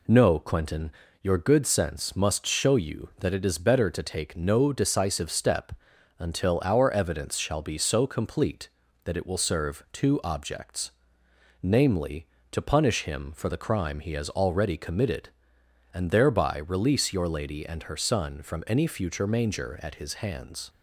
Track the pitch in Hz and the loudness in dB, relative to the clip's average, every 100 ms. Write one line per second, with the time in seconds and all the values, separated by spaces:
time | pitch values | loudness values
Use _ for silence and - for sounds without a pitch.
0 | - 117 107 78 - 85 80 80 78 - | 8 8 8 4 0 -2 0 -4 -6 -10
1 | - _ 95 92 101 156 127 - 82 - | -20 _ 0 2 4 4 4 0 0 -4
2 | - 95 98 - - - 135 135 78 80 | -6 0 0 0 -2 0 4 2 0 -8
3 | - - 92 95 98 80 98 131 98 - | -12 -4 -2 0 -2 0 2 4 2 -2
4 | 80 - 78 - 87 113 143 131 98 - | -6 -6 -6 -4 2 2 2 0 0 2
5 | 98 - 82 - 127 78 - - _ _ | 0 -2 -4 0 0 0 -4 -16 _ _
6 | _ _ 87 - 92 87 90 113 131 104 | _ _ -6 -2 0 0 2 4 4 2
7 | 87 76 71 - - 80 78 78 - 110 | 0 -4 -6 -6 -4 -6 -6 -2 0 2
8 | 135 - 110 - 107 - - _ _ _ | 0 -2 -4 0 -2 -2 -16 _ _ _
9 | - 82 - 90 - 87 73 71 - - | -6 -6 -4 -2 0 0 -2 -6 -14 0
10 | 139 143 85 76 - - - - - _ | 2 2 -2 -6 -6 -10 -10 -8 -8 _
11 | _ _ _ _ _ _ 92 110 143 92 | _ _ _ _ _ _ 2 4 6 2
12 | 71 73 - _ _ - - 147 147 - | -2 -10 -14 _ _ -6 2 4 4 0
13 | - 71 71 82 92 73 - 107 78 73 | -4 -8 -8 -6 -6 -6 -2 -2 -2 -6
14 | 82 76 73 - 95 85 104 82 - 87 | -6 -6 -6 0 0 2 0 -2 -4 0
15 | 123 - - _ _ _ _ _ _ 90 | 0 -2 -8 _ _ _ _ _ _ -6
16 | 90 101 143 101 71 73 76 92 123 135 | 2 4 4 4 0 -2 -4 0 2 2
17 | - 95 87 78 71 76 - 82 - 73 | 0 0 -2 -2 -4 -8 -8 -10 -8 -4
18 | - 113 73 69 - 82 - 120 160 - | 0 0 -2 -8 -8 -8 0 0 0 -2
19 | 87 - 98 113 117 90 62 73 76 - | -6 -2 0 0 0 -2 -6 -8 -12 -10
20 | 73 - 104 71 - - - _ | -10 -8 -6 -8 -10 -14 -14 _